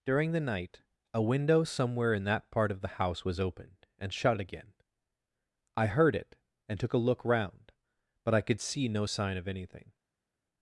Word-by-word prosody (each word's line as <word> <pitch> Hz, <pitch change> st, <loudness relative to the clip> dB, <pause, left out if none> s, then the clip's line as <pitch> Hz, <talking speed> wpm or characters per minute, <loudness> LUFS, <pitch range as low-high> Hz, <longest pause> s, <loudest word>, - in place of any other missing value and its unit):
"During 145 Hz, +5 st, +2 dB
the 165 Hz, 0 st, +1 dB
night 95 Hz, -, -5 dB, 0.3 s
a 115 Hz, -, +1 dB
window 145 Hz, +8 st, +4 dB
somewhere 120 Hz, -7 st, +1 dB
in 100 Hz, -, -3 dB
that 105 Hz, +2 st, 0 dB
part 110 Hz, -3 st, +2 dB
of 95 Hz, -2 st, -8 dB
the -, -, -7 dB
house 90 Hz, -2 st, -1 dB
was 95 Hz, 0 st, -3 dB
opened, 95 Hz, +1 st, -6 dB
and 100 Hz, 0 st, -7 dB
shut 115 Hz, +3 st, +2 dB
again. 95 Hz, +1 st, -10 dB, 1.0 s
I 110 Hz, -, +4 dB
heard 145 Hz, +7 st, +5 dB
it, -, -, -7 dB, 0.3 s
and 105 Hz, -3 st, -5 dB
took 120 Hz, -, -3 dB
a 120 Hz, -2 st, +3 dB
look 125 Hz, -1 st, +2 dB
round; 115 Hz, -6 st, 0 dB, 0.5 s
but 115 Hz, -, +1 dB
I 110 Hz, -, +6 dB
could 110 Hz, +1 st, 0 dB
see 135 Hz, +3 st, -1 dB
no 105 Hz, -2 st, -1 dB
sign 100 Hz, -2 st, -1 dB
of 90 Hz, 0 st, -7 dB
anything." 95 Hz, -1 st, -10 dB
110 Hz, 185 wpm, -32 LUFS, 95-125 Hz, 1.0 s, I